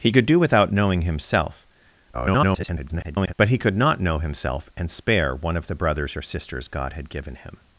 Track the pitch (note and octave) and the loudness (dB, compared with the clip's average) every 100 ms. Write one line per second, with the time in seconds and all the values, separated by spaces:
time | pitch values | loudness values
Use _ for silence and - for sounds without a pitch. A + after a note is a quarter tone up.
0 | A#2+ B2 A#2 E3 E3 A2 G2 G2+ G2+ F2+ | 6 6 6 4 6 4 4 4 2 2
1 | F2 D#2 - G2+ D#2 - _ _ _ _ | 0 -2 0 0 0 -8 _ _ _ _
2 | _ - F#2 F#2+ F#2+ F#2 F2 E2 C#2+ E2 | _ -4 0 2 2 0 -2 -6 -4 -6
3 | D#2 E2 F#2 - G#2+ B2 B2+ F#2+ C#3+ D3+ | -4 -2 -2 2 2 2 0 2 0 2
4 | F2+ D#2+ D#2 C#2+ D2+ C#2 - - E2+ - | 0 0 -2 -4 -4 -6 -8 -8 -8 -4
5 | - G#2+ D2 C2 D#2+ E2+ - D2+ E2 D2 | 0 2 2 -2 -2 -4 -4 -2 -2 0
6 | D2 D2+ - C2+ - C2 - - C2+ D#2 | -4 -6 -8 -8 -8 -10 -8 -8 -8 -8
7 | C2+ D2+ C2+ B1+ - - _ | -10 -10 -10 -14 -16 -20 _